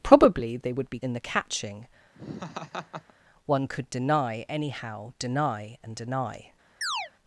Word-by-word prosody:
Probably 150 - +9
they 125 0 -4
would 135 0 -3
be 125 - -8
in 130 -1 -2
the 120 - -4
catching... 105 -2 -2 1.6
One 135 -2 +3
could 135 0 -7
deny 125 -4 +1
anyhow, 120 -7 -6
deny 125 -4 -1
and 110 -1 -12
deny. 125 0 -5
125 Hz, 115 wpm, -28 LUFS, 115-135 Hz, 1.6 s, Probably